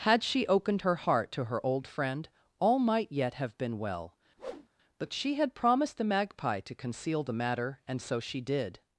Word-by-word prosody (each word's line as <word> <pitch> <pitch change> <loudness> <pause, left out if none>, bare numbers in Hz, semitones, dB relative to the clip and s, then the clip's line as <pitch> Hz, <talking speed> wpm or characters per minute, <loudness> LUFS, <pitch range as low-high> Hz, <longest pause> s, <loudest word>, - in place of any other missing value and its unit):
Had 225 +1 +6
she 255 -4 +2
opened 195 +1 +3
her 180 -2 +3
heart - - +2
to 135 - -2
her 115 -1 -2
old 130 +1 +1
friend, 145 +2 -3 0.3
all 230 +7 +6
might 225 - +2
yet 135 -4 -1
have 130 -4 -5
been 120 -4 -4
well, 90 -5 -6 0.8
but - - -6
she 285 +1 -1
had 295 -3 +1
promised 255 +5 +3
the 230 - -1
magpie 195 - 0
to - - -12
conceal 140 +5 -3
the 125 -4 -5
matter, 120 +3 -2
and 130 -1 -4
so 120 -1 -3
she 130 +3 -6
did. 130 -8 -2
140 Hz, 195 wpm, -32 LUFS, -, 0.8 s, Had